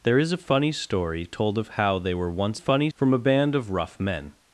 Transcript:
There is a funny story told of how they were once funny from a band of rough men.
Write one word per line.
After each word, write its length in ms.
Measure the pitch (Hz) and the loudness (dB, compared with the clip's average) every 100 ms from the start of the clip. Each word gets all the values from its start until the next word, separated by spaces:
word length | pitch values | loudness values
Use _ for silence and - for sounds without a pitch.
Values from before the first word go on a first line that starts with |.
There 140 | 117 127 | 4 2
is 140 | 160 | 2
a 60 | 175 | -4
funny 340 | - 135 151 | 0 0 2
story 540 | 147 - 98 85 82 | -4 -2 -2 -2 -4
told 320 | 85 - 107 104 | -8 -2 0 0
of 120 | 110 | -4
how 300 | - 101 95 | 0 0 2
they 140 | 92 | -2
were 180 | 90 87 | -2 -2
once 280 | 87 101 107 | -2 -2 -2
funny 340 | - 139 151 | 0 0 0
from 200 | - 135 | 0 2
a 40 | 131 | 2
band 380 | 127 135 143 143 | 2 2 2 -2
of 160 | 107 | -2
rough 280 | 92 82 - | -4 -4 -4
men. 340 | 98 82 73 - _ | -4 -4 -8 -18 _